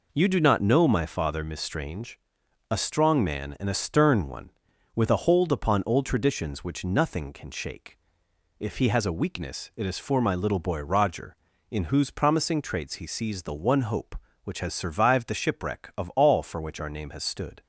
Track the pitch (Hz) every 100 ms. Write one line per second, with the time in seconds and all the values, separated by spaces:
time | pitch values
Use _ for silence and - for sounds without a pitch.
0 | _ 143 185 185 151 117 101 139 165 92
1 | 78 - 78 78 78 78 - 80 73 87
2 | 120 - _ _ _ _ _ 107 - -
3 | 156 156 90 71 71 71 98 98 - 151
4 | 151 117 69 57 - _ _ _ _ -
5 | 110 110 - 175 175 139 - 101 - 127
6 | 135 123 139 - 76 69 90 80 90 104
7 | 160 90 71 - 73 - 71 53 - _
8 | _ _ _ _ _ _ 104 - 123 117
9 | 101 82 180 - 71 - - - 95 90
10 | - 135 113 90 101 98 87 78 73 98
11 | 101 - - _ _ _ _ 110 82 139
12 | 139 - 147 160 - 156 - 90 69 -
13 | 80 - 110 98 82 73 95 139 113 107
14 | - - _ _ - - 87 - 90 80
15 | 117 131 120 107 - - 76 - - -
16 | 87 - 147 104 - 82 80 - 76 76
17 | 73 73 - - 73 -